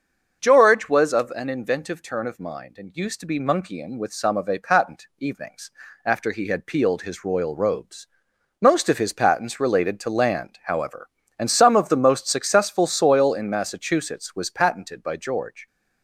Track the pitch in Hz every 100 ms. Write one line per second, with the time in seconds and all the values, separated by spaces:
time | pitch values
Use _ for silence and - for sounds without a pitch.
0 | _ _ _ _ 233 269 220 220 - 143
1 | 151 120 120 120 131 131 113 135 151 165
2 | - 117 117 110 87 71 64 62 98 156
3 | 202 - 165 151 135 175 185 87 76 123
4 | 107 - 107 104 95 95 - 180 - 78
5 | - _ 139 120 - - - _ - -
6 | 113 117 113 113 101 113 - 156 107 90
7 | 98 87 95 92 82 73 104 85 - -
8 | - _ _ _ _ _ 233 349 - 131
9 | 107 - 110 80 117 - 135 98 90 101
10 | 120 110 123 87 60 _ - 82 69 -
11 | - _ _ - 117 - 240 226 165 143
12 | 131 135 - 131 - 202 202 - 170 -
13 | 156 135 139 104 107 104 98 98 - 160
14 | - - - - 87 - 175 95 95 -
15 | - 82 135 120 57 - - _ _ _